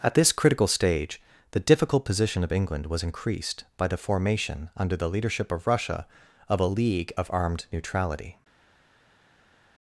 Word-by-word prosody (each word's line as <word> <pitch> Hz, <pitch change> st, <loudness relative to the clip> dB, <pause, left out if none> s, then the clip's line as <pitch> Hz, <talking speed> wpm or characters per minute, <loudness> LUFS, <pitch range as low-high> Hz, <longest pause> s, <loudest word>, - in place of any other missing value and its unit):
At -, -, +2 dB
this 160 Hz, +1 st, +9 dB
critical 140 Hz, -9 st, +4 dB
stage 85 Hz, -5 st, +1 dB, 0.3 s
the -, -, 0 dB
difficult 155 Hz, -3 st, +5 dB
position 100 Hz, -2 st, +1 dB
of 85 Hz, -, -4 dB
England 85 Hz, -6 st, -2 dB
was 85 Hz, +1 st, -3 dB
increased 85 Hz, -1 st, -5 dB
by 95 Hz, -, +1 dB
the 95 Hz, -1 st, -3 dB
formation 95 Hz, -5 st, -2 dB
under 95 Hz, -1 st, -1 dB
the 85 Hz, -2 st, -2 dB
leadership 105 Hz, +2 st, -2 dB
of 85 Hz, +2 st, -5 dB
Russia 120 Hz, 0 st, 0 dB, 0.4 s
of 100 Hz, -2 st, +1 dB
a 90 Hz, -, +4 dB
League 95 Hz, -3 st, 0 dB
of 90 Hz, -, -4 dB
Armed 85 Hz, -2 st, -2 dB
Neutrality. 90 Hz, +3 st, -4 dB
95 Hz, 150 wpm, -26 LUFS, 85-110 Hz, 0.4 s, this